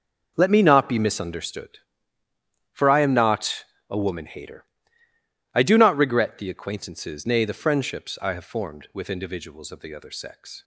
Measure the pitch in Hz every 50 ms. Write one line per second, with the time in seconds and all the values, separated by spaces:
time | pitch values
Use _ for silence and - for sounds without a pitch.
0 | _ _ _ _ _ _ _ - 175 190 202 214 202 160 143 139 127 - 123 113
1 | 107 104 - - 92 85 85 82 - - - - - - - - _ _ _ _
2 | _ _ _ _ _ _ _ _ _ _ _ _ _ _ _ - 143 139 143 151
3 | 147 139 131 123 113 110 107 - - - - - - _ _ _ _ _ - 104
4 | 101 98 87 85 78 - - 76 71 - - - _ _ _ _ _ _ _ _
5 | _ _ _ _ _ _ _ _ _ _ _ - 131 143 214 226 233 196 156 139
6 | 143 131 120 123 110 - - - 104 92 87 - - 101 104 101 - - 82 -
7 | - 87 78 73 - 113 120 117 113 101 104 - - 156 147 143 127 - - 80
8 | _ - - - - 95 90 87 82 _ - 117 101 82 73 76 - - _ 98
9 | 90 - 98 90 95 85 92 90 - 82 73 78 76 - 90 73 - 80 76 73
10 | - 71 - - - - - _ _ - - - _